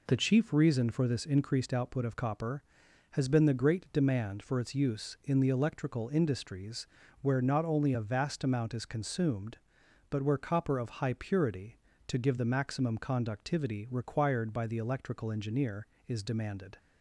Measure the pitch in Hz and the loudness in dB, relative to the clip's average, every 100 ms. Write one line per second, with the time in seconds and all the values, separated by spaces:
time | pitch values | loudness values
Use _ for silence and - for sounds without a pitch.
0 | - 123 - 220 - 147 165 131 117 - | 0 0 4 4 4 4 6 4 0 2
1 | 123 120 160 143 139 135 - 123 127 131 | 0 0 2 2 4 0 0 -4 -2 -4
2 | 117 - 117 104 113 139 _ _ - _ | -4 -4 -6 -4 -6 -6 _ _ -20 _
3 | _ - 131 156 151 131 139 185 - 156 | _ -2 4 6 6 6 4 2 -2 0
4 | 139 127 104 101 - 131 120 131 139 107 | 2 2 -2 -8 -4 -4 -2 0 0 -2
5 | - - - 135 131 127 151 - 143 123 | -10 -12 0 2 4 2 -2 -4 -6 -6
6 | 113 151 165 123 - 92 101 117 - - | 0 2 2 0 -6 -12 -10 -12 -14 -20
7 | - - 139 131 127 147 165 151 147 120 | -20 -4 0 2 4 2 2 2 2 0
8 | 104 127 143 - 135 123 113 117 - 113 | 0 -2 -2 -2 0 0 -2 -6 -6 -8
9 | 104 - 175 104 107 - _ _ _ _ | -6 0 0 0 -8 -14 _ _ _ _
10 | _ 143 139 139 - 170 156 135 117 - | _ -2 0 0 0 -2 0 -2 -2 -2
11 | 135 123 - 190 135 92 104 - _ _ | -2 -2 0 2 2 -2 -12 -18 _ _
12 | - 135 127 123 117 131 139 - 127 113 | -4 0 0 2 0 0 -2 -2 0 0
13 | - 127 117 107 - 170 135 104 113 123 | -2 -2 -2 -6 -4 -2 -2 -4 -4 -6
14 | - - 143 127 110 117 113 113 113 131 | -2 0 2 2 -2 -4 -4 -2 -4 -4
15 | - 120 110 107 104 120 131 101 - _ | -6 -6 -4 -4 -2 -2 -2 -4 -12 _
16 | - 117 104 113 107 98 95 - _ _ | -8 -6 -2 -4 -4 -8 -12 -20 _ _